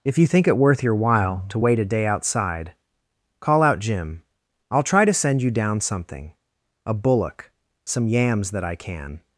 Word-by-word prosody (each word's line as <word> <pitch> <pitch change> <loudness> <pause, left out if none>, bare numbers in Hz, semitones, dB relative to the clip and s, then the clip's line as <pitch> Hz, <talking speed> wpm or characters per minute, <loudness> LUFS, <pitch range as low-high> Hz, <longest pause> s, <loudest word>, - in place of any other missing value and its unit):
"If 140 +2 -3
you 170 - +7
think 180 +3 +3
it - - +4
worth 140 0 +4
your 120 -4 +1
while 105 -4 0
to 110 - -5
wait 120 +1 +2
a 110 - 0
day 110 +2 -2
outside," 95 -5 -3 0.7
call 150 +1 +3
out 145 -8 +3
Jim, 85 -7 -6 0.5
"I'll 140 +3 +2
try 195 +8 +4
to 210 - +3
send 140 -6 +1
you 125 - 0
down 105 -2 -2
something 85 -7 -6 0.5
a 110 - -3
bullock, 110 +1 -2 0.3
some 120 -2 -2
yams 115 -4 0
that 100 -3 -6
I 85 0 -5
can." 80 -4 -12
110 Hz, 185 wpm, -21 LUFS, 95-130 Hz, 0.7 s, you